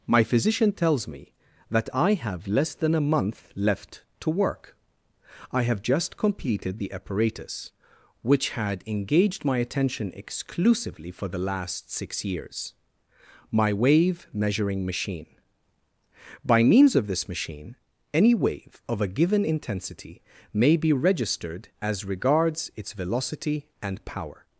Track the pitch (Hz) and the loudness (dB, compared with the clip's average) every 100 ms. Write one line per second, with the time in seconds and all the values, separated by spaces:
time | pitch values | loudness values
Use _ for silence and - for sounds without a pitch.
0 | - 120 113 117 165 - 214 202 165 139 | 4 2 4 2 2 2 0 2 0 0
1 | 80 71 - _ _ _ _ 113 - 127 | -4 -12 -16 _ _ _ _ -2 0 0
2 | 170 202 117 90 98 110 156 - 160 160 | 2 0 -2 -6 -2 0 0 -2 0 0
3 | 147 156 101 - - - 104 98 - - | 2 0 0 -4 -14 -2 0 -2 -6 -20
4 | _ _ - 165 185 - - _ _ _ | _ _ -4 0 -2 -4 -16 _ _ _
5 | _ _ _ - - 127 120 107 110 151 | _ _ _ -20 -6 -2 0 -2 0 0
6 | - - 208 - 135 104 95 107 98 95 | -2 -2 -2 0 -4 -2 -4 -6 -6 -8
7 | - 101 113 - - - - _ _ _ | -4 0 0 -2 -12 -12 -14 _ _ _
8 | _ _ 117 139 - - 104 98 - 107 | _ _ 2 2 2 -2 -2 -4 -4 -4
9 | 101 151 202 - 143 127 120 143 135 - | 2 2 2 0 -2 0 -2 0 -2 -2
10 | 101 - - - - - 196 226 98 85 | -6 -6 -12 -14 -8 0 2 2 -4 -10
11 | 82 - 95 92 95 95 90 - - - | -12 -6 -6 -2 -2 -4 -6 -10 -10 -10
12 | 95 - 104 87 - - - _ _ _ | -8 -6 -4 -4 -6 -12 -14 _ _ _
13 | _ _ - - _ 110 107 101 127 151 | _ _ -20 -20 _ 2 2 2 4 4
14 | 180 175 - 104 104 104 101 98 92 92 | 4 -2 -8 -2 0 0 -2 -2 -4 -4
15 | - 85 76 _ _ _ _ _ _ _ | -6 -8 -10 _ _ _ _ _ _ _
16 | _ _ - - 131 117 117 214 285 147 | _ _ -20 -10 4 6 8 8 8 6
17 | 104 92 - 87 - 76 76 - _ _ | 0 -4 -4 -6 -8 -10 -12 -18 _ _
18 | _ 156 226 226 127 76 - - - 110 | _ 2 4 4 2 -2 -12 -18 -6 -2
19 | 101 101 175 208 196 156 - 95 - 90 | -2 2 2 2 0 -2 -2 -6 -6 -14
20 | 80 - _ - - 104 123 160 156 139 | -16 -18 _ -20 -6 2 4 4 4 4
21 | 160 175 110 - 82 87 - _ 104 101 | 2 2 -2 -4 -8 -10 -14 _ -4 -4
22 | 95 95 127 156 165 151 - - 101 101 | -4 -2 2 2 2 -2 -10 -12 -12 -6
23 | 90 117 - - 151 151 _ _ 101 95 | -4 -2 -4 -6 -4 -4 _ _ -8 -8
24 | - 98 78 - _ | -8 -8 -8 -12 _